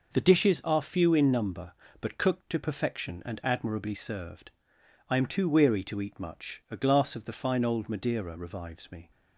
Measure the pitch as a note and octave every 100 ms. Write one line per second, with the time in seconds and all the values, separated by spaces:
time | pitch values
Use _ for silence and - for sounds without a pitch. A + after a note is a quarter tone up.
0 | _ C3 D#3+ F#3 G#3 F#3 E3 D#3 - F3+
1 | E3+ D#3+ C#3 B2+ G#2 E2+ F2+ _ - _
2 | G#2+ - F#3+ F3+ _ D#3 - C#3 D#3 -
3 | - F2 - A2 B2+ B2 A#2 G#2+ G#2+ G2+
4 | - G2+ E2+ E2 - _ _ _ _ _
5 | _ C3 C3+ - F3+ D#3 C#3+ G#2 F#2+ G2+
6 | G2+ - F2 - - - _ G#2 C3+ C#3+
7 | C#3 A#2+ G#2 - C3 B2+ A#2+ A#2 G#2 G#2
8 | A#2+ A#2 F2+ E2 F2 F#2+ E2+ D#2+ - E2+
9 | E2+ _ _